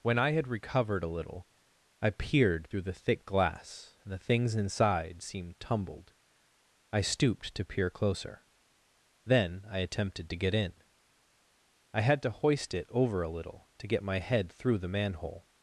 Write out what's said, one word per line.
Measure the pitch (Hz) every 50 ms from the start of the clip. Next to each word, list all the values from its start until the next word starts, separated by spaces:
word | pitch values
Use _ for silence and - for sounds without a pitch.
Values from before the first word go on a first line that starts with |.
When | - 117 117
I | 120 127 147
had | 151 160 143
recovered | 123 120 104 - - - 131 117 107 101 92 85
a |
little | 82 82 85 - - - 98 - _ _ _ _ _ _ _ _ _ _ _
I | - 107
peered | - - - - - 143 127 98 85 82 80 -
through | - 98
the | 90 98
thick | 92 - _ - 113 - _
glass, | - 98 98 92 82 78 - - - - - - - _ _ _
and | 104
the | 95 92
things | - - 120 120 120 117 110
inside | 110 101 95 - - 113 104 95 85 80 85 87 85
seemed | - - - 98 90 87 90 _
tumbled. | - - 120 107 95 76 76 76 - - _ _ _ _ _ _ _ _ _ _ _ _ _ _ _ _
I | - 107
stooped | 95 - - - 147 127 95 - - - -
to | - 98
peer | - - - 92 90
closer. | - - 110 101 90 - - - - - _ _ _ _ _ _ _ _ _ _ _ _ _ _ _ _ _
Then | 110 127 123 98 85 87 95 98 104
I | 101 95
attempted | 90 - - - 104 95 - - 85 -
to | 87
get | 87 95 95 90
in. | 110 101 87 - _ _ _ _ _ _ _ _ _ _ _ _ _ _ _ _ _ _ _ _ _ _ _
I | - 110
had | 107 131 147 143
to | - 123
hoist | 110 - - 151 147 139 - -
it | - 90 - -
over | - 123 131 120 104 92
a | 85 80
little | 82 82 - - - - _ _ _ -
to | - 101
get | 113 - 101
my | 98 95 95
head | 87 - 127 110 95 82
through | - - - 123 117 98
the | 87
manhole. | 87 92 101 104 101 92 80 - 80 85 - _ _ _ _